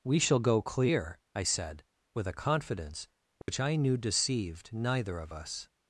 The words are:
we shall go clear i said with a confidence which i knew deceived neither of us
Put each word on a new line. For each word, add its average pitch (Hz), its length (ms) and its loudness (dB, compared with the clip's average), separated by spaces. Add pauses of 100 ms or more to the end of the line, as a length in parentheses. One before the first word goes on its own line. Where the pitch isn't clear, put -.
we 135 140 2
shall 147 220 4
go 113 240 4
clear 131 580 0 (160)
i 98 80 -2
said 78 400 -4 (300)
with 98 140 -2
a 87 40 -4
confidence 101 760 -2 (300)
which - 200 -6
i 143 160 0
knew 135 220 4
deceived 107 760 -2
neither 113 460 -2
of 80 160 -8
us - 380 -10 (200)